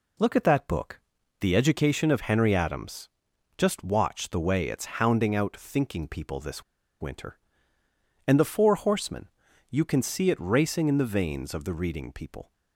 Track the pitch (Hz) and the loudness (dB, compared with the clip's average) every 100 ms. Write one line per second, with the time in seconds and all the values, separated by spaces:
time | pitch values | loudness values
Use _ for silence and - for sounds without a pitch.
0 | _ _ - 254 - 143 - 80 - - | _ _ 0 2 4 2 2 -4 -4 -16
1 | _ _ _ _ 98 90 139 147 147 143 | _ _ _ _ 2 4 4 2 2 2
2 | 160 135 - 110 113 95 80 67 - - | 2 0 2 2 4 4 0 -4 -10 -14
3 | - _ _ _ _ - 185 - 92 104 | -18 _ _ _ _ 0 0 0 -2 2
4 | 92 - - 92 82 95 69 53 - - | 0 -2 -6 -2 0 0 -2 -6 -10 0
5 | 117 117 110 104 104 - - 139 139 87 | 2 4 2 0 -2 -6 -6 -4 -2 -4
6 | 73 - 76 69 71 - _ _ _ _ | -8 -8 -8 -8 -8 -12 _ _ _ _
7 | 76 62 - - _ _ _ _ _ _ | -10 -10 -16 -18 _ _ _ _ _ _
8 | _ _ - 143 156 - 214 202 208 202 | _ _ 2 4 4 2 2 4 0 -2
9 | - 62 - _ _ _ _ 131 160 139 | -4 -10 -14 _ _ _ _ -2 0 0
10 | - - 185 - 87 120 156 - 151 143 | 0 0 0 0 2 2 2 0 0 2
11 | 127 101 85 69 65 82 85 82 87 78 | 0 0 -2 -4 -8 -8 -6 -4 -4 -6
12 | 62 - 80 - - _ _ | -10 -12 -14 -14 -18 _ _